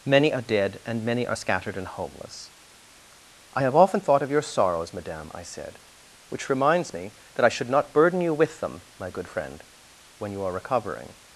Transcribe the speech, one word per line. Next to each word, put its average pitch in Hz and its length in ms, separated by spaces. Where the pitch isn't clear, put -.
Many 139 300
are 127 80
dead, 101 440
and 113 200
many 120 200
are - 100
scattered 98 440
and 95 80
homeless." - 640
"I 135 100
have 131 140
often 196 240
thought 139 240
of 135 80
your 147 100
sorrows, 90 520
Madame," 80 420
I 87 80
said. - 360
"Which - 200
reminds 143 440
me 90 200
that 123 100
I 113 40
should 120 200
not 135 240
burden 175 280
you 170 120
with 151 280
them, 71 220
my 92 120
good 90 160
friend, 76 360
when 104 120
you 98 140
are 90 80
recovering. 92 640